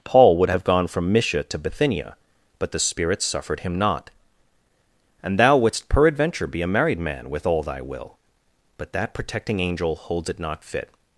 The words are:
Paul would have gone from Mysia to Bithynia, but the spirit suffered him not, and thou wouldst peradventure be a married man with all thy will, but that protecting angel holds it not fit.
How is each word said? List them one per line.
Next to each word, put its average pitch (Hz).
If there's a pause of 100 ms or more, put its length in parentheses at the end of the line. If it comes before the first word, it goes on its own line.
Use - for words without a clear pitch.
Paul 117
would 90
have 90
gone 90
from 90
Mysia 101
to -
Bithynia, 78 (420)
but 92
the 80
spirit 85
suffered -
him 90
not, 95 (1120)
and 95
thou 131
wouldst 113
peradventure 147
be 82
a 85
married 113
man 67
with 73
all 82
thy 69
will, 65 (600)
but -
that 98
protecting -
angel 87
holds 85
it 78
not 78
fit. - (260)